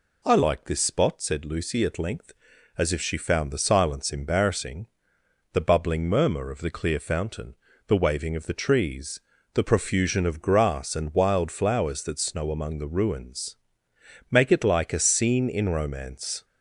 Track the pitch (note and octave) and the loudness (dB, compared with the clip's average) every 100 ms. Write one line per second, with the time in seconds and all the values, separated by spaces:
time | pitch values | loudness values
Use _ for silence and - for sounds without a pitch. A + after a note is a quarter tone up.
0 | _ _ - A#3 D#2 C#2+ - D2+ - - | _ _ 4 4 4 0 -4 -2 -2 2
1 | A2+ - - D2+ D#2 D#2+ - A#2+ F#2+ - | 2 2 -4 -4 -2 -4 -2 -2 -2 -2
2 | E2+ B2+ - _ _ - _ - E2+ F2 | -4 -4 -10 _ _ -20 _ -2 -2 0
3 | - E2 - E2+ C#2+ D2 - G2+ E2+ C#2 | -4 -6 0 0 0 -4 2 4 4 -2
4 | - D2 C#2+ F2 G2+ - B1+ C#2+ A2+ _ | -6 -6 -2 2 2 -2 -8 -10 -14 _
5 | _ _ _ _ _ F2+ D#2+ E2+ E2+ D#2+ | _ _ _ _ _ -2 2 2 2 -2
6 | E2 A2 D#3+ D2+ C2+ C#2 E2 - F2 D2 | 0 2 0 -2 -8 -6 -8 -4 -2 -2
7 | - E2 E2+ - A#1 - _ _ _ G2+ | -2 -4 -4 -8 -14 -18 _ _ _ 2
8 | E2+ D2+ D#2+ D#2+ - - - C3+ E2 C2 | 4 0 -2 -4 -4 -6 2 2 2 -6
9 | C#2 - _ _ _ - - G#2+ - F#2 | -12 -14 _ _ _ -2 2 2 4 0
10 | F#2 G2+ F2 D#2 - G2 A2 C#2+ - D#2+ | 2 2 0 -2 2 4 4 0 -6 -6
11 | D#2 E2+ F#2+ F#2+ E2 - G2+ A#2+ D#2+ C#2 | -2 2 2 2 -2 -2 0 0 -2 -4
12 | - D2+ - E2+ D#2 D#2 D2+ D#2 D2 F2 | -8 -6 -6 -4 -4 -4 -4 -6 -4 0
13 | A2 C#2 B1 C2 - - _ _ _ _ | 0 -2 -10 -12 -12 -14 _ _ _ _
14 | - - _ B2 C3+ F3 G#2+ E2+ D#2+ E2 | -20 -20 _ 2 4 4 4 2 0 0
15 | - - A#2 B2+ B2+ G2+ G2+ D#2+ D2+ C2+ | 0 2 2 2 0 0 0 0 -2 -6
16 | C2 C2 - - _ _ | -10 -12 -10 -10 _ _